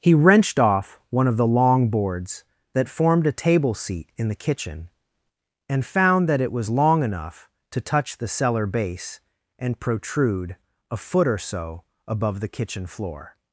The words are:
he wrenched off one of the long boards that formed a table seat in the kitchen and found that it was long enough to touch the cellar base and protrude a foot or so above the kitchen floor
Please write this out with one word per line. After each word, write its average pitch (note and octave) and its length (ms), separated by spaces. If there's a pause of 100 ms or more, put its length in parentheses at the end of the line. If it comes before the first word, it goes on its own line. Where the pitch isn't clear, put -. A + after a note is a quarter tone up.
he E3+ 140
wrenched F#3+ 420
off G#2 420 (120)
one B2+ 160
of A#2 100
the A#2 80
long B2 440
boards F#2+ 540 (300)
that C3 160
formed E3 380
a D3 40
table D3 440
seat - 420
in A2+ 120
the G#2 120
kitchen E2 480 (800)
and C3+ 160
found F#3 420
that C#3+ 140
it B2+ 100
was A2 200
long D3+ 340
enough F2 460 (220)
to B2+ 100
touch - 360
the A#2+ 100
cellar A#2 380
base G2 540 (400)
and B2 200
protrude G#2 760 (340)
a A2+ 80
foot F3+ 300
or A2 100
so E2 460 (240)
above G#2+ 320
the G#2 80
kitchen G2+ 400
floor E2+ 480 (180)